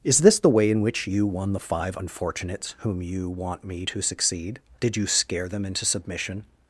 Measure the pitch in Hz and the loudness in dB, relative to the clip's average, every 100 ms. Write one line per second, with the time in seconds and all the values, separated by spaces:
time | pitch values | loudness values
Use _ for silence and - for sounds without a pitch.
0 | 139 135 185 214 175 110 107 107 107 - | 4 6 8 8 6 6 4 4 2 0
1 | - 101 104 90 98 98 - 82 90 90 | -2 0 2 0 -2 -4 -2 -2 -2 -4
2 | 90 - 87 - 90 98 - - 113 90 | -8 -4 -4 -4 -6 -6 -10 -6 -4 -2
3 | 87 95 90 90 90 87 98 87 92 104 | -4 -4 -4 -4 -4 -6 -6 -6 -6 -4
4 | - 98 - 90 87 127 _ - 117 107 | -4 0 -2 0 -6 -10 _ -2 0 2
5 | 101 - - 87 90 104 98 92 - - | 2 2 0 -4 -2 -4 -4 -2 -2 -2
6 | 87 85 - 98 107 _ | -4 -6 -4 -6 -10 _